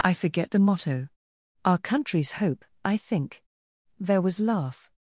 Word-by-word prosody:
I 185 - +6
forget 170 +2 -2
the 205 - +4
motto: 165 -9 +2 0.6
'Our 180 -1 +6
country's 185 - 0
hope,' 185 -11 -2 0.2
I 200 +2 +3
think." 210 - -4 0.6
There 195 -1 +3
was 185 +1 0
laugh. 195 - -1
185 Hz, 140 wpm, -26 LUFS, 160-205 Hz, 0.6 s, I